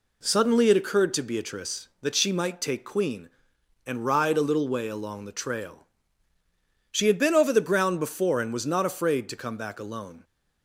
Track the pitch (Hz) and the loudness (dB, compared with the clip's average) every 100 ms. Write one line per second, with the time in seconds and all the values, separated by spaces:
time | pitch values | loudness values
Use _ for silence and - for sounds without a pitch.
0 | _ _ - 202 226 233 233 190 - 202 | _ _ 0 2 4 6 6 6 4 2
1 | 185 - 117 117 - 101 90 - - _ | 2 0 -4 -6 -6 -10 -10 -10 -14 _
2 | 143 - 202 180 180 180 151 123 - 202 | -4 -2 0 0 -2 -4 -6 -6 -4 -2
3 | 180 104 82 _ _ _ _ _ - 123 | -2 -4 -14 _ _ _ _ _ -8 -4
4 | 120 143 156 156 147 151 135 123 113 107 | 0 2 2 2 2 0 0 -2 -4 -6
5 | 104 104 101 - - 117 92 - _ _ | -8 -10 -10 -10 -6 -6 -8 -16 _ _
6 | _ _ _ _ _ _ _ _ _ - | _ _ _ _ _ _ _ _ _ 2
7 | 208 185 294 320 285 220 160 180 185 175 | 4 4 4 4 4 2 2 2 2 0
8 | 151 - 190 127 113 120 131 180 185 - | -4 -2 0 0 0 -4 -2 0 -2 -2
9 | 170 139 107 - 120 110 107 101 104 113 | 0 0 -4 -10 -8 -8 -10 -10 -10 -10
10 | 98 82 _ _ _ _ | -12 -18 _ _ _ _